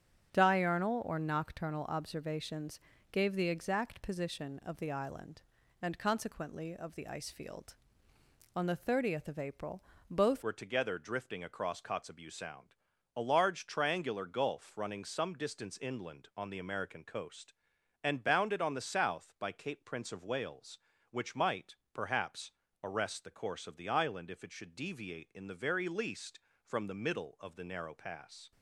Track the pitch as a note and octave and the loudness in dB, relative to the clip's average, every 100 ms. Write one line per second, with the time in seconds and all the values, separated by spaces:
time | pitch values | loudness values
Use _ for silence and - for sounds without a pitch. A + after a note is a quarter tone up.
0 | _ - _ - F#3+ F#3+ F3 F3 G3 A#3+ | _ -20 _ 8 10 10 6 6 4 2
1 | - D#3+ D#3 D3+ D#3+ - D#3+ D3+ C#3+ D#3+ | 0 0 2 2 0 -4 -2 -2 0 -2
2 | D3 D#3+ D#3 D#3 - D#3 D3+ - - - | -2 -4 -2 -2 -2 -4 -4 -8 -20 -20
3 | _ F#3+ G3 F#3+ F3 E3 - G3 A#3+ - | _ 2 4 4 2 2 2 0 0 -6
4 | - F3+ E3+ - C#3+ C#3 - D#3+ D#3 C#3 | -4 -2 -2 -2 -6 -6 -8 -4 -2 -2
5 | C#3 - - - - _ _ _ F3+ E3 | -2 -6 -12 -16 -20 _ _ _ -2 0
6 | G#3 A3 G#3+ - D3+ E3 D#3+ E3+ E3 D#3 | 2 2 0 -6 -8 -4 -6 -6 -8 -8
7 | - C#3+ - - - - - - _ _ | -8 -6 -8 -10 -10 -10 -12 -20 _ _
8 | - _ _ _ - F3 F3 F3 - B3+ | -20 _ _ _ -4 0 2 2 4 4
9 | A#3+ D3+ - D3+ C#3 - D3+ F#3 - - | 4 0 -2 -4 -4 -4 -8 -8 -12 -20
10 | - F3 G#3 C4+ A2 - G2 B2+ A#2 F2+ | -2 8 8 8 0 -2 2 2 4 0
11 | F2+ B2+ - F#2+ E2+ - F#2 E2+ - F#2+ | 0 -2 0 -6 -6 0 0 0 -2 -4
12 | - E2 D#2+ - E2+ C#2 - _ _ _ | -4 -14 -12 -8 -8 -8 -16 _ _ _
13 | _ - A#2+ D3+ F#3+ E3+ - - D3 F3+ | _ -6 4 6 6 2 -4 2 4 2
14 | C3+ G#2 F2+ A2+ C3+ D#2+ - - G#2 G#2 | 0 -2 -2 2 2 0 -8 -4 -2 -2
15 | F#2+ - E3+ E3+ D3 - G2+ - C3 B2+ | -4 -2 -2 -2 -6 -4 -8 -6 -4 -4
16 | E2+ C#2+ - - G2+ G2 F#2 G2 F#2 E2+ | -6 -10 -12 -6 -4 -4 -2 -2 -2 -8
17 | - A2+ E2+ - - _ _ _ _ _ | -8 -6 -6 -12 -20 _ _ _ _ _
18 | D3 C#3+ B2+ D#3+ G#3+ G3 D#3+ C3+ - F#3+ | -2 0 4 4 4 2 0 0 -2 2
19 | C#3+ E2 - _ G2 - C#3+ D3 - B2 | 2 0 -8 _ -6 -4 -6 -6 -6 -6
20 | A2+ G2 F#2 C3 F#2+ C2+ - - _ _ | -6 -8 -2 -2 -2 -8 -16 -18 _ _
21 | _ A#2+ A#2 C3 F3 G2 - - _ - | _ -6 -4 2 2 2 -8 -20 _ -6
22 | F#2+ B2 F2+ - - _ _ _ G2 G#2 | 0 2 0 -6 -14 _ _ _ -4 0
23 | G2 - - - G#2+ E2+ - D#2 F2+ C#3 | 0 -4 -12 -6 -4 -4 -8 -8 0 2
24 | D#3+ F#2+ E2+ F#2 G#2+ - F#2 E2+ E3+ D3 | 2 -2 -8 -10 -12 -12 -12 -8 -8 -6
25 | F#2+ E2 D#2 F#2+ G2 F2+ C3+ F3+ F3+ F3 | -8 -8 -10 -10 -10 -4 -2 0 0 -2
26 | G#3+ G2 - - _ _ _ A#2 G#2 F#2+ | -4 -6 -12 -14 _ _ _ -2 -2 -2
27 | C3+ C3+ D2+ - F#2+ E2 F2+ F#2 E2 D2+ | -2 -2 -6 -10 -14 -10 -6 -4 -6 -8
28 | - E2 C2+ - - _ | -10 -10 -12 -18 -18 _